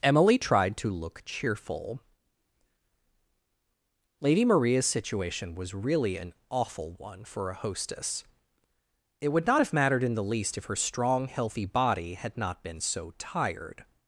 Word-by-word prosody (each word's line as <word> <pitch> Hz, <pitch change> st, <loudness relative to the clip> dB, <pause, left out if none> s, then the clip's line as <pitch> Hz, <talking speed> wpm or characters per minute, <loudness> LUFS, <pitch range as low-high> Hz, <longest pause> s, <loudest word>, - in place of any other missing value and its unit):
Emily 165 Hz, -, +8 dB
tried 100 Hz, -, +3 dB
to 110 Hz, -, -2 dB
look 85 Hz, -4 st, -8 dB
cheerful. -, -, -5 dB, 2.2 s
Lady 155 Hz, +11 st, +5 dB
Maria's 130 Hz, -, +5 dB
situation 100 Hz, -6 st, -2 dB
was 90 Hz, +3 st, -9 dB
really 115 Hz, -, 0 dB
an 90 Hz, -2 st, -11 dB, 0.2 s
awful 85 Hz, +2 st, -4 dB
one 100 Hz, +1 st, -14 dB
for 100 Hz, -4 st, -6 dB
a 95 Hz, -, -8 dB
hostess. -, -, -4 dB, 1.0 s
It 145 Hz, -, 0 dB
would 165 Hz, +2 st, +2 dB
not 275 Hz, +5 st, +6 dB
have 285 Hz, -, +3 dB
mattered 135 Hz, -3 st, +4 dB
in 120 Hz, -2 st, 0 dB
the 110 Hz, -, -1 dB
least 105 Hz, 0 st, -2 dB
if -, -, -8 dB
her -, -, -4 dB
strong, 130 Hz, +2 st, +1 dB
healthy 115 Hz, -5 st, -4 dB
body 95 Hz, -5 st, 0 dB
had -, -, -9 dB
not -, -, -5 dB
been 80 Hz, -1 st, -10 dB
so -, -, -2 dB
tired. -, -, -4 dB
115 Hz, 145 wpm, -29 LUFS, 95-135 Hz, 2.2 s, Emily